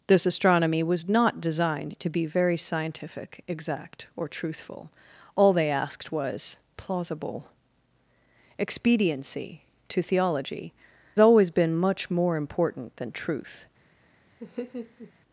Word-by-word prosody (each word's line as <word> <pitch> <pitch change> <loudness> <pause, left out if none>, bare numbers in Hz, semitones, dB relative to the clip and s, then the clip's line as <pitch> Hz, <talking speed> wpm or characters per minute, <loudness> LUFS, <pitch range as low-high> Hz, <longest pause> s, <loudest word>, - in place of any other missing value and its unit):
This 190 -3 +7
astronomy 170 -3 +4
was 175 +1 -1
not 230 +2 +3
designed 165 -2 -2
to 175 - -3
be 165 0 -2
very 175 +2 +1
scientific, 160 -1 -5
exact 155 -4 -7
or 165 - -5
truthful 160 +1 -9 0.5
all 200 0 +7
they 160 -4 +2
asked 140 -1 -4
was, - - -3 0.2
"Plausible?" 175 -4 -6 1.1
Expediency, 175 - 0 0.3
to 180 - -1
theology, 180 -6 -2 0.5
always 215 -4 +9
been 165 -1 +2
much 190 +4 0
more 175 -1 +1
important 155 +3 -3
than - - -8
truth. - - -7
170 Hz, 105 wpm, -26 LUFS, 160-185 Hz, 1.1 s, always